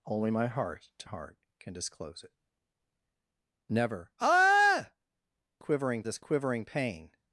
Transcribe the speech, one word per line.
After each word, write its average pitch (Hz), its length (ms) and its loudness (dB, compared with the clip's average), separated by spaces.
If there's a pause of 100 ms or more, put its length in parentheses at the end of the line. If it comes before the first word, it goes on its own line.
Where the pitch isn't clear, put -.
Only 110 260 -2
my 117 160 0
heart 117 520 -6
to - 100 -18
heart - 360 -12 (200)
can 95 140 -16
disclose 85 500 -12
it - 100 -20 (1300)
Never, 107 440 -2 (100)
ah! 381 720 4 (640)
quivering 131 460 -2
this 107 180 -6
quivering 131 460 -2
pain! 104 480 -6 (200)